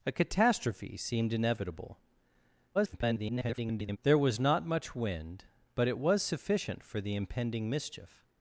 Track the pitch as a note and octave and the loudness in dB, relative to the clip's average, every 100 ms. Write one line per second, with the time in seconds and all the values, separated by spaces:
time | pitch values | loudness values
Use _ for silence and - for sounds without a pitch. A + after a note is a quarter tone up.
0 | - - - - A#3 - A#2+ - G2 F#2+ | -4 0 0 4 4 4 -2 -4 -8 -8
1 | - A#2 A2+ A2+ A2+ A2+ F2+ E2 - - | -2 0 2 2 2 0 -4 -6 -12 -14
2 | _ _ _ _ _ _ _ G3 G#3 - | _ _ _ _ _ _ _ 0 0 0
3 | A#2 A2+ G#2+ B2 A#2+ A#2+ A2+ A2 G#2 G2+ | -2 0 -2 -2 -2 -2 -2 -2 -4 0
4 | C#3 D3+ C#3 A2+ C3+ E3 E3 D#3+ - B2+ | 4 6 4 2 2 2 2 -2 -2 -4
5 | A2+ E2+ D#2+ F2+ - _ _ - A#2+ A#2 | -2 -2 -6 -12 -16 _ _ 0 0 2
6 | D3 G3+ - D#3 - G3+ - - - G#2+ | 2 2 0 -4 0 0 0 -8 -6 -4
7 | G2+ G2+ G2 - A#2+ A2+ A2 A2+ - - | -2 -2 -2 -2 -2 -2 -2 -2 -4 -12
8 | G2 - _ _ | -16 -20 _ _